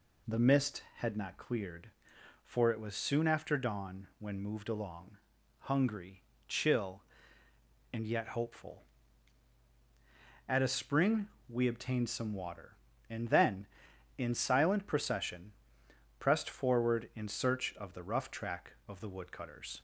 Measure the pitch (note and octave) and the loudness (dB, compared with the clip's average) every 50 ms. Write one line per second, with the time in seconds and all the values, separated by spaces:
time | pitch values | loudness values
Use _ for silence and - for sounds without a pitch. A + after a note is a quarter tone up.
0 | _ _ _ _ _ - A2 A#2 A#2+ B2+ C#3 C#3+ C#3 - - - - - - - | _ _ _ _ _ -2 2 4 8 8 8 6 4 0 -8 -10 -16 -16 -10 -4
1 | - A#2 G2+ G#2 G2 F#2 F2+ - - - B2 A2+ G2+ F2+ E2 F2 F2 G#2+ _ _ | -4 -4 -2 -4 -6 -6 -10 -14 -8 -6 -4 -4 -4 -6 -8 -12 -16 -20 _ _
2 | _ - - - - - - _ _ - - B2 A#2 A#2 A2+ G#2+ G#2+ G#2+ - - | _ -20 -20 -20 -20 -20 -20 _ _ -6 0 4 4 4 4 0 -4 -8 -6 -6
3 | - - C#3 D3 E3 D#3+ D#3+ D3+ - - D3+ C3+ B2 A2+ G#2 G2+ G2 F#2 F#2+ F#2+ | -2 0 2 2 4 4 2 0 0 -2 -2 0 0 -2 -2 -2 -6 -6 -8 -12
4 | G2 - _ _ G#2+ G#2 G2+ G2 G2 G2+ G#2+ G#2+ G2+ - A2 G#2 G#2 F2+ E2+ E2+ | -12 -16 _ _ -6 -6 -4 -4 -4 -4 -4 -4 -4 -4 -4 -4 -4 -6 -8 -12
5 | F2+ A#2+ A2 - _ _ _ _ _ _ _ _ - - C#3 C#3 C3+ A#2+ G#2+ G2 | -14 -18 -20 -20 _ _ _ _ _ _ _ _ -4 0 2 2 2 2 0 -6
6 | F2 F#2+ G2 - _ _ _ _ _ - - - - D#3 C#3+ A#2 G2+ F#2+ F#2 G2+ | -10 -12 -16 -20 _ _ _ _ _ -6 -4 0 4 4 4 4 2 -2 -8 -12
7 | _ _ - - - - - - - - _ _ _ _ _ _ _ _ - A2 | _ _ -20 -20 -20 -20 -20 -20 -20 -20 _ _ _ _ _ _ _ _ -6 -4
8 | A2+ G#2+ A#2 A2+ A2 - - A#2 A#2 A#2 - - - F2 - - - _ _ _ | -2 0 -2 -2 -2 -2 -2 -2 -2 -2 -6 -14 -14 -14 -14 -14 -20 _ _ _
9 | _ _ _ _ _ _ _ _ _ _ _ _ _ _ _ _ _ _ _ _ | _ _ _ _ _ _ _ _ _ _ _ _ _ _ _ _ _ _ _ _
10 | _ _ - - - - - - _ - B2+ C3+ C3+ B2+ - - - - C#3 D3+ | _ _ -20 -20 -20 -20 -20 -18 _ 0 2 2 2 2 0 -4 -2 2 2 4
11 | F3 G#3 A3+ A3 G3+ - - - _ - A#2 A#2+ B2+ B2 A#2 - - - B2+ B2 | 4 4 4 2 -2 -6 -12 -20 _ -6 0 2 2 2 2 -2 -2 -2 0 0
12 | A#2+ A2+ - - A#2 G#2+ G#2 G2 F2+ F2 E2+ - - - - _ _ _ _ _ | 0 0 -2 -4 -4 -4 -2 -4 -4 -6 -8 -10 -14 -20 -20 _ _ _ _ _
13 | _ _ A2+ A2+ A#2 A2+ C#3 E3 F3+ B2 G2+ F#2+ F#2+ - - - - - - - | _ _ -6 -6 0 4 6 6 6 6 2 -2 -10 -14 -18 -20 -20 -20 -20 -20
14 | - _ - - B2+ A#2+ A#2+ - - - B2+ C3+ D#3 F3 G3+ G3+ G3+ - - C3 | -20 _ -6 -2 -2 0 0 -2 2 4 4 6 6 4 2 0 0 0 -2 0
15 | - - A#2 G2 - - - E2+ F2 - - - - - - - - - - - | 0 0 -2 -2 -2 -6 -8 -10 -14 -16 -18 -20 -20 -20 -20 -20 -20 -20 -20 -20
16 | - _ - _ - C#3 D3+ D#3+ - - - - - B2+ B2+ A#2+ A#2 A#2 A#2 A2+ | -20 _ -20 _ 2 2 2 2 0 -10 -6 -2 2 4 4 4 4 4 2 2
17 | A2 - - A2+ G#2+ G#2 - - - B2+ - - - - - - G#2 F#2 F2 F#2 | 0 -6 -8 -8 -6 -6 -4 0 2 2 2 2 -2 -6 -6 -8 -12 -10 -10 -10
18 | F2 F#2 A2 C3+ - - - - A2 F#2+ F2+ F2 - - - - _ - G2+ F#2 | -6 -2 -2 -2 -2 -4 -8 -6 -4 -6 -6 -6 -10 -18 -20 -20 _ -14 -12 -10
19 | A2 G#2 F#2 F#2 F2+ - - - E2+ E2 C#2+ B1 - - - - | -10 -8 -8 -8 -10 -10 -10 -12 -10 -12 -12 -14 -12 -12 -12 -12